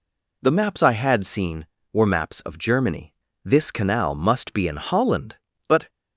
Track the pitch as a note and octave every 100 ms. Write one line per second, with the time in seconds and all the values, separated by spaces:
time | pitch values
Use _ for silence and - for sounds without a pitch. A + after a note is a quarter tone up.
0 | _ _ _ _ - E3 G#3 - C#3+ A2
1 | C3+ A#2+ F#2 - F2+ D#2+ D#2+ _ _ G#2+
2 | G#2+ F2 D#2 - - D#2+ - B2 A#2+ D2
3 | D2+ _ _ _ F#2+ C#3+ - - G2 A2+
4 | E2 D2 F#2 B2+ - G#2+ E2+ D2 - F#3
5 | B3+ F2+ G#2 - _ _ _ D#3+ - _
6 | _